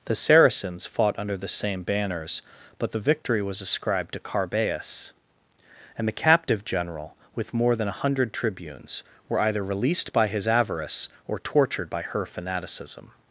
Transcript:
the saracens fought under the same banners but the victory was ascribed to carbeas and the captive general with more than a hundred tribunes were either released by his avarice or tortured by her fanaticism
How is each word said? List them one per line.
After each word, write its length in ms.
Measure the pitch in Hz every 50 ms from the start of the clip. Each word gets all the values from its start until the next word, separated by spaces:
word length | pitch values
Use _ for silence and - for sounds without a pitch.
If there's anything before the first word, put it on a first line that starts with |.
| _
the 100 | - 117
saracens 680 | - - - 151 165 156 127 - - - 92 87 92 -
fought 300 | - - - 110 104 101
under 200 | - 104 101 101
the 100 | 92 98
same 360 | 95 - - - 104 98 95 87
banners 580 | 101 101 104 104 98 90 82 78 - - - - - - - - - - _
but 120 | 117 110
the 80 | - 110
victory 420 | 104 135 160 - _ - 117 107
was 200 | 101 98 95 -
ascribed 520 | 98 - - - - 110 98 92 85 - -
to 60 | 95
carbeas 920 | _ - - 104 95 90 107 107 113 95 82 76 - - - - - - _ _ _ _ _ _ _ _ _ _ _ - - - - - -
and 100 | - 113
the 40 | 107
captive 540 | - - - 160 160 165 - - 117 101 107
general 500 | - 98 90 87 87 82 78 76 78 - _ - _ _
with 180 | 117 107 - -
more 220 | 117 120 123 120
than 120 | 113 110
a 40 | 101
hundred 420 | 98 - - 139 139 135 127 113 -
tribunes 680 | - - 113 95 87 - 78 71 62 - - - - - - - - _ _
were 100 | 117 -
either 240 | 104 110 104 107 98
released 480 | 95 98 98 113 143 175 - - -
by 160 | - 117 110
his 200 | 104 101 104 92
avarice 600 | 110 113 120 117 101 90 80 78 - - - - - - - _
or 120 | - 107 98
tortured 500 | _ - - 151 139 127 - - 90 -
by 120 | - 85
her 240 | 85 - - 107 95
fanaticism 840 | - - - 90 90 92 90 87 - - - 78 - - - 50 - - _ _ _